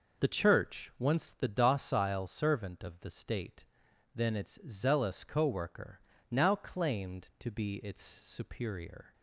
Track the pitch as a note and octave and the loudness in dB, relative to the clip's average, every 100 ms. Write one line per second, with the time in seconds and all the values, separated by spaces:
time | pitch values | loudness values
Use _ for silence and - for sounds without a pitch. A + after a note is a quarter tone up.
0 | _ _ C3+ - G#3 C#3 E2+ - - - | _ _ 0 4 6 6 4 -8 -14 -2
1 | B2+ D#3+ - - B2 G#2 A#2+ C#3 - A#2+ | 0 2 -2 -4 -2 4 4 4 2 2
2 | G2 G2 F#2+ - D3+ C#3 G2 F2+ F#2 E2+ | 2 0 -4 0 2 2 -2 -6 -10 -8
3 | G2+ - - G#2+ F2 - - _ _ _ | -10 -10 -2 -2 -2 -12 -20 _ _ _
4 | _ A2 A#2 A2 F#2+ - D3+ G2 B2+ D3 | _ -2 0 0 -2 -8 -8 0 2 4
5 | G#2+ - - D3+ D#3 G2 E2+ - - - | 2 -2 -4 0 2 0 -4 -8 -14 -14
6 | - _ _ A#2+ E3+ G3+ - F3+ E3 G#2+ | -20 _ _ 2 2 2 -4 -2 0 0
7 | F#2+ F#2 - _ A#2+ A2 G#2 G2 G#2 - | -2 -8 -10 _ -6 -2 -2 -2 -6 -6
8 | - - - - A2+ - A#2 F#2 E2+ - | -8 -8 -10 -10 -10 -6 -4 -4 -6 -12
9 | - _ | -18 _